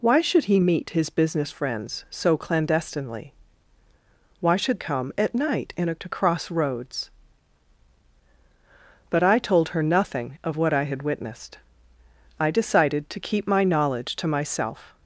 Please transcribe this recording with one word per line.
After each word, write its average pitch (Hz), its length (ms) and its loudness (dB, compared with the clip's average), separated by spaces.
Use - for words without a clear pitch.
Why 233 180 4
should 339 260 2
he 202 140 4
meet 175 340 2
his 160 180 0
business 160 420 0
friends 120 580 -6
so 165 280 0
clandestinely 151 960 -4
why 175 140 4
should 190 220 -2
come 135 440 -4
at 214 160 0
night 254 420 -2
in 175 100 0
a 165 120 -2
to 175 100 -14
cross 170 400 0
roads? 139 640 -4
But 170 100 4
I 190 160 4
told 175 320 4
her 160 140 0
nothing 151 600 0
of 156 140 -4
what 160 160 2
I 143 120 2
had 139 180 -6
witnessed. 143 560 -6
I 156 100 2
decided 160 600 2
to - 80 -10
keep - 280 -4
my 196 160 2
knowledge 147 520 0
to - 120 -4
myself. 147 680 -4